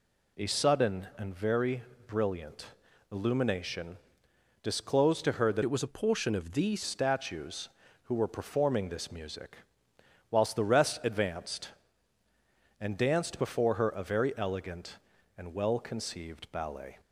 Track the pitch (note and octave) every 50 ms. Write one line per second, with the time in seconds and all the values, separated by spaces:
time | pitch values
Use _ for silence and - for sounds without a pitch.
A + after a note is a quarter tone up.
0 | _ _ _ _ _ _ _ - G#2 G2+ - - - C#3+ D3 C3+ B2+ G#2+ F#2+ F#2
1 | F#2 - - - G#2 G2 F#2 F2 G#2 A2 A#2 A#2+ B2 B2+ B2+ B2 A#2 - - -
2 | - - G#2+ A2 A2 G2 F#2 F2 D#2+ D2+ - - - - - _ _ _ _ _
3 | _ _ G#2 G2 G2 A#2 B2 C3 B2+ A2+ F#2+ F2+ F2+ - - F2+ E2+ E2+ F2 -
4 | _ _ _ _ _ _ _ _ _ _ _ _ - A2+ - - - - - C3+
5 | C#3 D#3 E3 - - D3 A#2 - A#2 A2 G2+ G#2+ G#2+ A#2 C#3+ C3 - C3 - -
6 | - A3 A3 - - A#2+ G#2+ F#2+ D#2+ E2+ F2 C#3 F3+ G#3+ G#3+ F#3+ - - - -
7 | C3+ C3+ C3+ C3 - - F2+ D#2+ C#2+ - - - - - _ _ _ - _ _
8 | _ - B2 A2+ A2 G2 - - - - - C#3+ D3 C#3+ C3+ G#2+ F#2+ F2 E2+ E2
9 | - - E2+ E2 D#2 D2+ - - C#2+ - - - - _ _ _ _ _ _ -
10 | _ _ _ _ _ _ A#2 A2 A2 - - A#2+ G#2+ G2+ A#2+ C#3 D3+ - - -
11 | - A#2 G#2 G2+ G#2 F#2 E2+ F2 - - - - - - - _ _ _ _ _
12 | _ _ _ _ _ _ _ _ _ _ _ _ _ _ _ _ G#2+ G#2 G2+ F#2
13 | B2 C3 D3+ E3+ D#3+ - - - B2+ - - - A#2+ A#2 G#2+ A#2 A2+ G#2+ - G2
14 | F#2 F#2 G#2 G#2+ B2 C#3 - - G#2 F#2+ F#2+ F#2+ - F#2+ F2 F2 F2 - - -
15 | _ _ _ _ _ _ _ - F2+ F2 E2 G2 G2+ G#2+ A#2 A#2+ - - A#2+ A2+
16 | - - - F2+ E2 D#2+ D#2+ - - _ - E2+ D#2+ D2+ C#2+ C2+ C2+ C2+ C2 -
17 | _ _